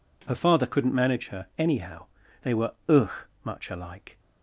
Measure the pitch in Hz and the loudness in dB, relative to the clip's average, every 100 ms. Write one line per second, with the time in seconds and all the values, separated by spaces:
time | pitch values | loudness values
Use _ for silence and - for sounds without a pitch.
0 | _ _ - 123 175 160 127 - 123 127 | _ _ -8 0 2 2 2 0 0 2
1 | 127 123 - 98 - - 165 127 87 85 | 0 0 -4 -10 -10 -2 0 0 -4 -16
2 | - _ _ _ 131 113 113 _ - 151 | -20 _ _ _ -2 0 -2 _ 4 6
3 | 104 - - _ 117 - - 90 87 92 | 4 -4 -16 _ -12 -10 -10 -10 -10 -14
4 | - - _ _ | -20 -20 _ _